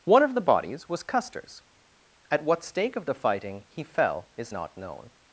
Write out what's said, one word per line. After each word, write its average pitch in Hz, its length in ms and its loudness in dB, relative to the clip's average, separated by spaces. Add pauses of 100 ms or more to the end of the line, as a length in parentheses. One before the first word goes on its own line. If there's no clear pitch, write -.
One 240 200 8
of 269 100 0
the 247 80 -2
bodies 120 480 0
was 170 140 -4
Custer's. - 580 -6 (680)
At 151 120 0
what 160 200 0
stake 226 320 -4
of 196 100 -6
the 139 80 -2
fighting 101 560 -4
he - 140 -12
fell 90 420 0 (100)
is 117 160 -10
not 87 280 -8
known. 90 340 -14 (220)